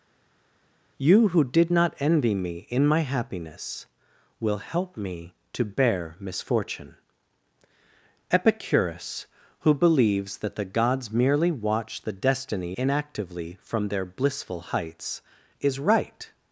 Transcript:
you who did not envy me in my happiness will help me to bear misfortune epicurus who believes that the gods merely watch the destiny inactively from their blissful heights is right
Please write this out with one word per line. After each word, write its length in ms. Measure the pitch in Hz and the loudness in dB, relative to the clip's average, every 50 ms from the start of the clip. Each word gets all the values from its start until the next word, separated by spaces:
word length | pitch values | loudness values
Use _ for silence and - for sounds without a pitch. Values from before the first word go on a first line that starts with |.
| _ _ _ _ _ _ _ _ _ _ _ _ _ _ _ _ _ _ _ | _ _ _ _ _ _ _ _ _ _ _ _ _ _ _ _ _ _ _
you 300 | _ 139 147 190 226 233 | _ 4 6 6 8 6
who 160 | 190 165 175 147 | 6 4 2 2
did 300 | 123 131 165 170 165 | 4 4 2 4 4
not 240 | 175 170 170 165 - - | 4 2 2 0 0 -2
envy 360 | 139 151 170 156 120 117 104 | 0 2 2 4 4 2 2
me 320 | 98 92 87 85 85 - - | 0 -2 -4 -6 -8 -8 -2
in 180 | 120 131 143 | 0 2 4
my 140 | 147 151 165 | 4 2 2
happiness 840 | 156 123 139 127 117 123 110 87 82 80 78 - - - - - - _ _ _ _ _ _ _ _ _ _ _ | 0 -2 -2 -4 -4 -4 -6 -8 -8 -8 -12 -12 -12 -12 -12 -14 -16 _ _ _ _ _ _ _ _ _ _ _
will 200 | 113 107 104 101 | -2 -2 -2 -2
help 360 | - - - 170 190 180 _ | -4 -4 -2 -2 -2 -2 _
me 380 | 113 101 95 90 82 85 87 _ _ _ _ - | -6 -6 -6 -6 -8 -10 -14 _ _ _ _ -4
to 120 | - 117 | -4 -4
bear 520 | 104 - - 135 120 104 90 85 80 82 92 | -2 0 2 2 2 2 0 -4 -8 -10 -10
misfortune 760 | 98 98 90 - - - 127 113 101 - - - 73 73 - _ _ _ _ _ _ _ _ _ _ _ _ _ _ _ _ _ _ _ _ _ _ _ _ _ _ _ | -10 -8 -8 -10 -4 0 0 0 0 -2 -8 -12 -12 -18 -20 _ _ _ _ _ _ _ _ _ _ _ _ _ _ _ _ _ _ _ _ _ _ _ _ _ _ _
epicurus 920 | - 180 - 139 - - - - - 120 95 85 82 87 - - - - - _ _ _ _ _ _ _ | 0 4 4 2 2 2 -2 0 2 2 2 0 -4 -8 -12 -12 -12 -12 -14 _ _ _ _ _ _ _
who 120 | - 156 147 | 2 2 4
believes 640 | 139 175 170 165 143 120 104 101 98 98 98 - - | 4 4 4 6 6 4 4 2 0 -2 -6 -8 -8
that 160 | - 101 - | -8 -6 -4
the 100 | - 101 | -6 -8
gods 460 | 92 98 117 117 123 131 135 123 104 | -4 0 0 0 0 0 -2 -4 -4
merely 400 | 107 120 123 135 143 147 165 180 | 0 0 2 2 2 2 0 0
watch 520 | 160 120 101 107 107 113 113 - - - _ | -2 -2 -2 -2 -2 -2 -2 -6 -14 -8 _
the 100 | 110 101 | -8 -8
destiny 640 | 98 - 131 135 - - - 107 92 90 87 92 | -2 0 0 0 0 -4 -6 -4 -4 -4 -4 -4
inactively 840 | 123 131 135 139 147 147 _ _ - 98 82 90 87 82 82 92 _ | -2 -2 0 0 -2 -4 _ _ -8 -8 -6 -6 -8 -8 -8 -10 _
from 280 | _ - - 110 104 101 | _ -4 -2 -2 -2 -2
their 180 | 101 98 95 | -2 -4 -4
blissful 540 | 90 90 - 127 143 139 - - - 92 85 | -6 -4 -2 -2 -2 -2 -4 -8 -8 -8 -10
heights 600 | - - - 107 85 82 - _ - - - - _ _ _ _ _ _ _ _ | -6 -4 -4 -4 -4 -4 -10 _ -12 -12 -12 -12 _ _ _ _ _ _ _ _
is 180 | - 143 127 131 | -2 -2 -2 0
right 520 | 139 180 220 185 104 - _ _ - - _ _ _ _ | 0 2 2 2 0 -4 _ _ -20 -20 _ _ _ _